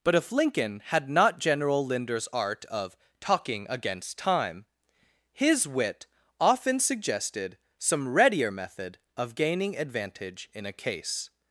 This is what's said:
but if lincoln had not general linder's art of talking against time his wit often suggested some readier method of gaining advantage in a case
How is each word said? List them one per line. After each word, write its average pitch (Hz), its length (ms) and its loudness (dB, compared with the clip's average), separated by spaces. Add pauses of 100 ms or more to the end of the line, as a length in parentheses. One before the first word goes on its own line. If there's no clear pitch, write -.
but 170 120 4
if - 160 2
lincoln 156 540 0
had 151 240 0
not 175 300 4
general 143 460 2
linder's 123 480 -2
art 107 320 -2
of 98 320 -6 (220)
talking 110 500 0
against 107 480 -6
time 110 480 0 (680)
his 285 360 2
wit 127 380 -2 (340)
often 254 400 4
suggested 107 760 -4 (200)
some 139 300 0
readier 165 420 4
method 92 480 -10 (180)
of 120 180 -4
gaining 175 420 -2
advantage 104 760 -6
in 104 140 -10
a 101 60 -8
case - 580 -6 (200)